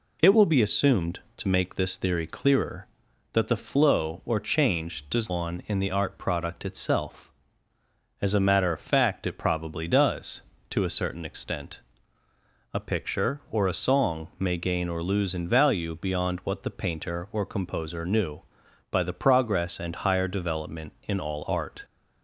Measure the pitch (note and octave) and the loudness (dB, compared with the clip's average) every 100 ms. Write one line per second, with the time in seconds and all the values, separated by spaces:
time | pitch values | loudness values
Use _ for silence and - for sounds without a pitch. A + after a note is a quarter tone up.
0 | _ _ F3 A3 F#3+ D3+ G#2 - C#3+ A2+ | _ _ 4 6 6 4 4 4 4 4
1 | E2+ - _ - G2 F#2 F2+ - F#2 - | 0 -6 _ -6 0 2 0 -2 -2 0
2 | F#2 F2 D#2+ - C#3 C3 D#2+ F2+ - _ | 0 0 -4 -2 2 2 0 -8 -14 _
3 | _ _ _ - A2 G#2+ - C#3 D3 G2 | _ _ _ -2 0 -2 0 2 4 4
4 | D#2+ E2 - G#2+ - - C3+ E2+ E2 - | 0 -6 -4 -4 0 0 2 0 -4 -10
5 | - A#2+ A2 F2 E2+ F2 - G2+ G2 F#2+ | -4 -2 0 -2 -2 -6 -4 -2 0 0
6 | G2 - - F2 E2+ - - - - A#2+ | -2 -4 -2 0 -2 -4 -6 -4 0 0
7 | D2+ - - _ _ _ _ _ _ _ | -2 -12 -20 _ _ _ _ _ _ _
8 | _ _ G2 G2+ G2 G2 F#2 D#2+ - C3+ | _ _ 0 4 4 4 2 -2 0 2
9 | A#2 - F#2 - F#2+ D#2+ D#2+ E2 E2+ B2+ | 2 0 -6 -2 -2 0 -4 -6 0 2
10 | C#3 D2+ - - - _ _ - F2+ - | 2 0 -6 -10 -12 _ _ 0 0 0
11 | F2 D#2+ D#2 - - D#2 D2 - _ _ | -4 -4 -8 -8 -6 -6 -8 -16 _ _
12 | _ _ _ _ _ _ _ A2 - F2 | _ _ _ _ _ _ _ -8 -2 -4
13 | - - G#2 C#3+ - A2 F#2+ - - C#3 | -2 -2 -2 -2 -6 -2 0 0 2 2
14 | G#2+ D#2+ E2 - F#2+ F2 F#2 F2+ F2 E2+ | 2 -2 -8 -2 -2 0 0 0 0 -2
15 | F2 G2+ G2 F2 F2 A#2+ D3 G2 E2 E2 | 0 0 0 -2 0 2 4 0 -2 -4
16 | F#2+ F#2 F2+ F2+ - G2 - - F#2 D#2+ | -2 0 0 -2 -4 -4 -6 -4 -4 -4
17 | - F2 - G#2+ G2 G2 F2+ F2 D#2+ E2+ | -4 -6 -4 -4 -2 -4 -2 -4 -4 -4
18 | E2+ G#2+ E2+ D2+ _ _ _ _ _ F#2+ | 0 0 0 -6 _ _ _ _ _ -2
19 | F2 - C3+ C3 A#2 F#2+ F2 - F2 F2 | 0 0 4 4 2 0 0 -4 -4 -2
20 | G2+ F#2 F#2 F#2+ F2 D#2 D#2+ E2 D#2 _ | 0 2 0 -2 -2 -4 -4 -8 -10 _
21 | - G2 D2+ D2+ D#2 F2 D2+ - - _ | -4 -2 -2 -4 -2 -2 -2 -10 -20 _
22 | _ _ | _ _